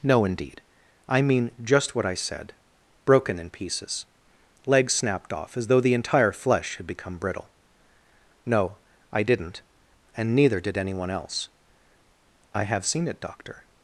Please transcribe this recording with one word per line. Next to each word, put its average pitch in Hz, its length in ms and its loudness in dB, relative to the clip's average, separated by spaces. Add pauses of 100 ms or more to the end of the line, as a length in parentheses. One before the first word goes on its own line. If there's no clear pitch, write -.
"No 127 220 6
indeed, 87 360 -6 (460)
I 131 140 2
mean 127 300 2 (100)
just 135 320 2
what 104 120 -2
I 92 80 -4
said, - 400 -10 (520)
broken 127 320 6
in 85 120 -10
pieces. - 560 -10 (600)
Legs 131 280 4
snapped 101 400 -4
off 82 240 -10
as 113 100 -6
though 127 120 6
the 123 140 4
entire 120 380 4
flesh - 460 -2
had 90 80 -14
become 90 320 -10
brittle." - 320 -6 (960)
"No, 101 320 0 (340)
I 107 120 -2
didn't, 104 380 -2 (540)
and 113 200 -2
neither 127 240 4
did 95 180 -4
anyone 95 320 -4
else." - 400 -8 (1040)
"I 104 100 -2
have 101 220 -4
seen 165 220 -4
it, - 120 -8
Doctor." - 460 -14 (180)